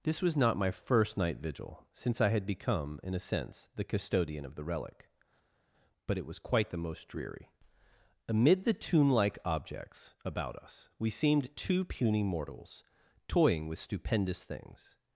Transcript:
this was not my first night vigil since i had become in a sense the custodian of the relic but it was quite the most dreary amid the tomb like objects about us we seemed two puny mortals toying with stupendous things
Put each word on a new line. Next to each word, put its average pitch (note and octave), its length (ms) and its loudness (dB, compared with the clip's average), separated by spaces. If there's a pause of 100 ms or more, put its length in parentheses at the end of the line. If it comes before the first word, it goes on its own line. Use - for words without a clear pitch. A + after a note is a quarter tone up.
this - 180 -2
was F3 140 2
not B2 220 4
my F#2+ 140 2
first - 440 2
night E2+ 220 0
vigil D2 540 -8
since - 280 -2
i A2 100 4
had G#2 160 0
become E2+ 580 -2
in F#2 100 -4
a F#2 60 -2
sense - 560 -6
the G#2+ 80 -4
custodian D2+ 640 -2
of C#2 100 -12
the D2+ 80 -8
relic D2+ 460 -6 (960)
but F#2+ 120 -2
it D2+ 80 -4
was E2 140 -10
quite - 340 0
the E2+ 60 -4
most E2 300 -6
dreary G1+ 420 -8 (760)
amid C#3 360 6
the A3+ 100 2
tomb D3 380 4
like G#2 320 2
objects - 800 -6
about D#2 320 -4
us - 320 -18 (100)
we A2+ 120 0
seemed D3 440 0
two F#3 300 0
puny G#2+ 400 0
mortals E2 580 -4 (460)
toying F#2 400 4
with D#2+ 100 -4
stupendous F#2+ 680 -2
things - 520 -14 (180)